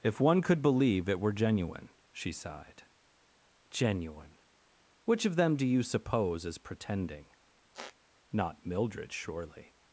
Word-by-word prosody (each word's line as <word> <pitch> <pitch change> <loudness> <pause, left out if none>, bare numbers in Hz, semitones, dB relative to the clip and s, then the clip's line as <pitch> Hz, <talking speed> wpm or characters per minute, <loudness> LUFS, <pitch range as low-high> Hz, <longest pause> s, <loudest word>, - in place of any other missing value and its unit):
If 110 -1 0
one 165 +7 +7
could 175 -3 +3
believe 130 - +4
it 100 -2 +1
were 105 +1 +2
genuine!" 105 -5 0 0.2
she - - -6
sighed." - - -12 0.9
Genuine! 80 - -2 0.7
which 230 0 +3
of 200 -6 +1
them 165 -3 +5
do 135 -2 +1
you 125 0 +4
suppose 100 -8 -1
is 85 -2 -7
pretending? 85 -8 -7 1.0
Not - - -3
Mildred, 100 +5 -3
surely 85 -2 -9
110 Hz, 125 wpm, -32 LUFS, 90-135 Hz, 1.0 s, one